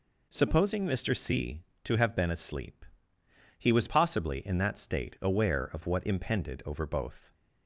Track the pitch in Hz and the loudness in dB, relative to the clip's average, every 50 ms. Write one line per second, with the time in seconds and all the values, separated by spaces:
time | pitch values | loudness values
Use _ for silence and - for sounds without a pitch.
0 | _ _ _ _ _ _ - - 147 - 151 160 190 196 - 208 190 170 131 127 | _ _ _ _ _ _ 0 0 2 4 4 4 4 4 0 -2 0 0 0 0
1 | - - 127 - - - 87 69 62 60 65 80 - _ _ _ _ - 117 110 | 0 0 -2 0 0 -2 -2 -2 -2 -4 -8 -12 -14 _ _ _ _ 0 2 2
2 | 120 110 101 - 87 85 85 - - - 76 69 58 - _ _ - - - _ | 2 2 2 0 0 0 0 -2 -4 -4 -4 -6 -8 -8 _ _ -20 -20 -20 _
3 | _ _ _ _ _ _ _ _ - - _ _ - 120 113 117 110 - - 151 | _ _ _ _ _ _ _ _ -20 -20 _ _ 2 4 6 6 2 4 4 4
4 | 170 165 - 110 85 78 69 67 - 98 92 90 98 104 104 - - - - 73 | 4 4 0 -2 -2 -2 -4 -4 -4 -2 0 0 0 0 -2 -6 -6 -4 -4 -4
5 | 60 - - - - 95 95 104 110 95 76 67 65 - - 78 - 87 87 92 | -4 -6 -10 -4 -2 0 2 2 2 2 2 0 -2 -4 -6 -6 -4 -2 -2 -2
6 | 90 107 98 90 - - 120 101 76 73 65 - - 73 73 - 78 76 - 71 | 0 -2 -2 -2 -2 -2 -2 -2 -2 -4 -8 -8 -8 -8 -4 -4 -4 -2 -2 -4
7 | 60 62 - - - - _ _ _ _ _ _ _ | -4 -4 -10 -16 -20 -20 _ _ _ _ _ _ _